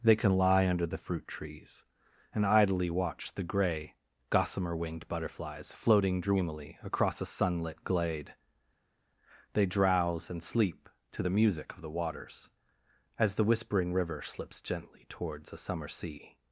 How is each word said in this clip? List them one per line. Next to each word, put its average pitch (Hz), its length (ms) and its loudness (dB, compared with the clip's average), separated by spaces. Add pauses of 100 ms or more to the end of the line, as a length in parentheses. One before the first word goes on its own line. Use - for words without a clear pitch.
They 113 120 8
can 98 200 4
lie 95 320 6
under 87 200 2
the 85 100 -4
fruit - 300 -6
trees, - 560 -12 (500)
and 104 120 0
idly 98 440 4
watch 85 460 -4
the 98 80 -4
grey, 85 500 -2 (380)
gossamer 90 440 0
winged 82 320 -6
butterflies 78 680 -6
floating 98 460 4
dreamily 85 600 0
across 98 400 -2
a 92 40 -2
sunlit 85 580 -2
glade; 85 500 -2 (1200)
they 101 140 4
drowse 92 640 2
and 85 120 -6
sleep - 460 0 (240)
to - 100 -6
the 90 140 0
music 101 400 2
of - 80 -14
the 80 80 -8
waters, 78 600 -6 (680)
as 104 160 2
the - 80 0
whispering 101 500 2
river 85 300 -2
slips - 400 -10
gently - 460 -8
towards 76 440 -8
a 82 60 -10
summer 80 300 -6
sea. - 500 -10 (140)